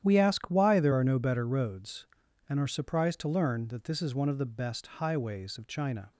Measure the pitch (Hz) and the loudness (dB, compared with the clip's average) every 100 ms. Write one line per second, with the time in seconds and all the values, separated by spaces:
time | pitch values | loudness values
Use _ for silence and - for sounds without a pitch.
0 | 196 196 196 - - 180 208 202 147 131 | 6 6 4 2 0 4 6 6 4 4
1 | 131 131 127 123 120 135 117 95 98 - | 4 2 0 0 0 -2 -2 -6 -12 -16
2 | - _ _ _ _ 143 139 - 139 165 | -18 _ _ _ _ -4 -2 -4 -2 0
3 | 170 - 147 175 151 117 117 120 - 156 | 0 -2 -2 0 0 0 -4 -8 -8 -4
4 | 160 127 143 139 131 113 120 110 - - | -4 0 -2 -2 -4 -4 -6 -8 -12 -8
5 | 160 160 113 101 98 - 110 - 143 113 | -4 -4 -4 -8 -10 -12 -10 -6 -4 -4
6 | 98 | -8